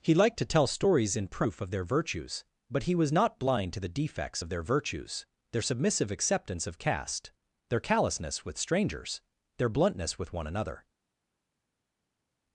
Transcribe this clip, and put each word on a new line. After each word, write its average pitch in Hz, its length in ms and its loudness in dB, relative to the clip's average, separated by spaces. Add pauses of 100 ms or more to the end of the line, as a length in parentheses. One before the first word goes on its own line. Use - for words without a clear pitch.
He 160 120 6
liked 208 240 6
to 135 60 2
tell 151 200 6
stories 123 500 4
in 101 120 -2
proof - 340 -2
of 95 80 -6
their 95 140 -2
virtues, 87 600 -2 (260)
but 127 140 -2
he 180 120 0
was 160 160 2
not 185 260 2
blind 113 360 0
to - 60 -6
the 92 80 -4
defects 87 540 -4
of 85 100 -6
their 85 140 -4
virtues: 117 640 -4 (240)
their 113 120 -2
submissive 135 480 0
acceptance - 560 -2
of 87 120 -10
caste, - 540 -4 (360)
their 117 120 2
callousness 110 640 0
with - 120 -8
strangers; - 640 -2 (360)
their 120 120 0
bluntness 110 480 0
with 87 160 -8
one 82 140 -4
another. 82 380 -6 (1700)